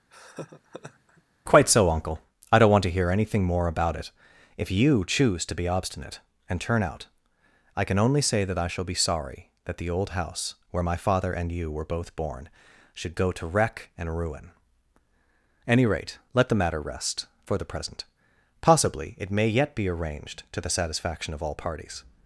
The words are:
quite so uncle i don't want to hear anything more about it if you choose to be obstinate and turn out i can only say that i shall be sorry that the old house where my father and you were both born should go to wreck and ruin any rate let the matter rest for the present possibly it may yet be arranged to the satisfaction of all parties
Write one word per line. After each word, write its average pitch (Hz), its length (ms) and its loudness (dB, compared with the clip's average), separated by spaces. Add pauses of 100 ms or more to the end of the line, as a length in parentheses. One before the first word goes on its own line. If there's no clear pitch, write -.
(1500)
quite 151 220 8
so 98 200 6
uncle 80 300 -2 (320)
i 113 80 8
don't 110 120 8
want 104 120 6
to 92 80 0
hear 90 180 0
anything 101 360 2
more 87 240 2
about 82 260 0
it - 160 -12 (460)
if 104 120 -4
you 107 360 4
choose 104 400 0
to - 100 -8
be 87 140 -4
obstinate 90 500 -6 (300)
and 90 100 -2
turn 113 240 0
out - 240 -6 (720)
i 98 80 0
can 98 120 0
only 131 240 4
say 110 220 0
that 92 160 -2
i 85 80 -2
shall 92 160 -6
be 87 220 -4
sorry 76 440 -6 (140)
that 87 140 -10
the 85 120 -6
old 92 200 -2
house - 460 -8 (160)
where 90 120 -2
my 87 140 0
father 92 340 0
and 87 180 -4
you 85 220 -6
were 78 140 -6
both 85 320 -6
born 76 320 -8 (440)
should 82 220 -10
go 92 160 0
to 87 160 -8
wreck 104 500 -2
and 82 200 -6
ruin 82 340 -8 (1120)
any 123 200 4
rate 92 340 -2 (140)
let 127 160 4
the 120 60 4
matter 85 260 0
rest - 460 -8 (180)
for 104 120 -2
the 87 140 -6
present - 320 -10 (580)
possibly 90 560 4
it 98 140 -8
may 104 160 2
yet 123 260 2
be 101 140 -2
arranged 80 640 -6
to - 80 -6
the 90 160 -4
satisfaction 82 580 -4
of 78 80 -8
all 76 140 -4
parties - 480 -10 (240)